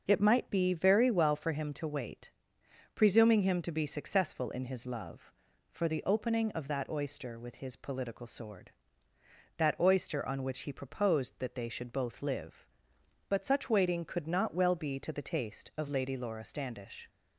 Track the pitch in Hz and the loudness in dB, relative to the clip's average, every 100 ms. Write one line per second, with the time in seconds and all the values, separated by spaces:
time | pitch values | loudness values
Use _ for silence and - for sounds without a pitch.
0 | - 202 208 254 - 196 185 165 190 202 | 2 4 6 4 2 0 2 2 4 6
1 | 254 185 151 147 165 151 151 147 156 147 | 4 4 2 2 -2 -2 -4 -4 -4 -4
2 | 110 - - _ _ _ _ - - - | -6 -10 -18 _ _ _ _ -20 -20 4
3 | 214 196 226 220 190 180 170 156 151 - | 6 8 6 6 4 0 0 -2 -2 -2
4 | - 196 180 - 123 127 127 123 123 120 | 0 0 0 -4 -4 -4 -6 -6 -4 -6
5 | 87 120 - _ _ _ _ - 165 160 | -8 -12 -18 _ _ _ _ -4 -2 0
6 | - 214 233 226 220 - 139 143 - 151 | 0 0 0 0 0 -4 -2 -4 -2 -2
7 | 147 - 127 117 120 - 135 123 - 131 | -2 -4 -4 -6 -10 -8 -10 -8 -6 -4
8 | 120 - 117 - 110 95 107 _ _ _ | -4 -6 -10 -8 -8 -10 -16 _ _ _
9 | _ _ _ - _ - 156 - 180 190 | _ _ _ -20 _ 0 0 4 4 4
10 | - 147 - 139 131 131 - - 139 - | 2 -2 -2 -4 -4 -4 -6 -8 -12 0
11 | 202 156 123 _ 127 - 117 - 123 139 | 2 2 0 _ -6 -4 -6 -6 -4 -2
12 | 123 - 143 113 78 - _ _ _ _ | -4 -4 -4 -2 -6 -16 _ _ _ _
13 | _ _ _ 196 - 277 - 208 180 170 | _ _ _ -2 2 0 2 2 2 0
14 | 165 175 151 180 214 170 180 175 147 135 | -2 -4 -2 0 0 2 2 2 -2 -4
15 | - 147 - 160 110 - - - 147 139 | -4 -4 -2 -2 -2 -6 -8 -6 -2 -2
16 | 131 131 120 110 113 - 131 110 98 - | 0 -2 -4 -6 -6 -4 -6 -8 -12 -16
17 | - _ _ | -18 _ _